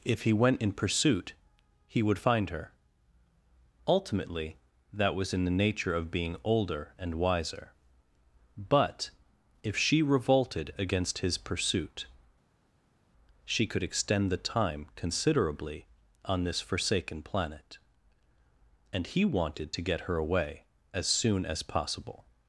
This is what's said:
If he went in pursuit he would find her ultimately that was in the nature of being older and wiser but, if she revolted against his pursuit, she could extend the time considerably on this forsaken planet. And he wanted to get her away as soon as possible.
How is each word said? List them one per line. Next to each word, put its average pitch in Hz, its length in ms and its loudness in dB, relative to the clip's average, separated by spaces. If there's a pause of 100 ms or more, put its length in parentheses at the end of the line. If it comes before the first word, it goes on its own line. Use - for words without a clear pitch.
If - 200 0
he 113 100 6
went 120 280 4
in 101 120 2
pursuit - 600 0 (540)
he - 140 0
would 104 160 2
find 110 320 2
her 78 240 -8 (1120)
ultimately 87 720 0 (340)
that 101 220 2
was 92 200 -2
in 90 120 2
the 90 120 2
nature 101 360 2
of 82 160 -2
being 85 340 -2
older 92 540 0
and 90 180 -6
wiser 85 580 -2 (840)
but, - 540 0 (520)
if 104 140 -2
she - 240 4
revolted 131 760 2
against 92 420 0
his 90 180 0
pursuit, - 720 -4 (1400)
she - 220 0
could 90 160 -2
extend 101 480 0
the 92 60 2
time 80 580 -2
considerably 82 920 -2 (380)
on 92 220 0
this 87 160 -2
forsaken 85 640 -2
planet. 78 540 -6 (1160)
And 90 140 -2
he 190 180 2
wanted 82 480 0
to 90 100 -6
get 85 200 0
her 87 140 -2
away 78 480 -2 (300)
as 87 120 -4
soon 98 400 2
as 82 160 -4
possible. - 640 -6 (240)